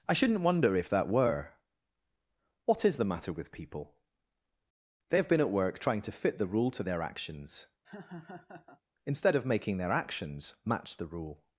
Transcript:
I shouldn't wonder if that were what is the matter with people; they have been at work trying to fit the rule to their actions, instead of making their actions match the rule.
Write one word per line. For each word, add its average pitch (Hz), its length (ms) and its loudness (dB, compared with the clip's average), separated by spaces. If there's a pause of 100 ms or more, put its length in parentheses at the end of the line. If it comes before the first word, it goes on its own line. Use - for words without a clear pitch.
I 180 60 2
shouldn't 226 280 4
wonder 170 340 4
if 90 140 0
that 95 180 2
were 92 460 2 (1120)
what 226 200 2
is 170 120 4
the 117 80 2
matter 87 280 -4
with 80 180 -8
people; 73 460 -12 (1120)
they 165 80 2
have 190 100 2
been 165 140 4
at 113 80 2
work 95 280 0
trying 110 220 0
to 104 120 -4
fit - 260 -2
the 101 80 0
rule 110 240 2
to 107 140 -6
their 90 180 -2
actions, - 680 -6 (1400)
instead 143 300 2
of 123 100 2
making 107 320 0
their 92 140 -2
actions - 640 -4 (100)
match - 320 -2
the 85 120 -8
rule. 78 380 -10 (120)